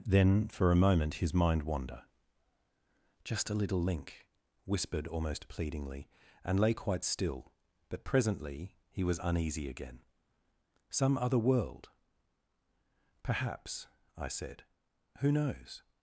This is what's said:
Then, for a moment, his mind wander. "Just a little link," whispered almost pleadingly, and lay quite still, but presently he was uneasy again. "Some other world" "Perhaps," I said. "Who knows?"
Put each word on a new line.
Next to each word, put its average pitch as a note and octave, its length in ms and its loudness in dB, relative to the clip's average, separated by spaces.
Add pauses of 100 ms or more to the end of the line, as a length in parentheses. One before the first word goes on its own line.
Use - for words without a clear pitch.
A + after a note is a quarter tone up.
Then, F#2+ 420 6
for F2+ 240 4
a F2 40 6
moment, F2+ 400 4
his D#2 180 -2
mind E2+ 300 2
wander. C#2+ 420 -6 (1160)
"Just - 260 -4
a G#2 40 -2
little G2 280 2
link," E2+ 480 -4 (360)
whispered F2+ 420 -2
almost D#2+ 400 -4
pleadingly, C#2+ 640 -6 (340)
and F#2+ 160 0
lay A2 140 4
quite F#2+ 320 -4
still, C#2+ 460 -4 (400)
but - 160 -10
presently F2 720 -2 (120)
he G2 140 -4
was F2 160 0
uneasy E2 500 -2
again. B1+ 300 -12 (920)
"Some C3+ 280 0
other B2 220 2
world" A2 500 0 (1300)
"Perhaps," - 640 -4 (300)
I D2+ 100 -6
said. - 360 -10 (560)
"Who C#3 120 2
knows?" C#3 520 -4 (200)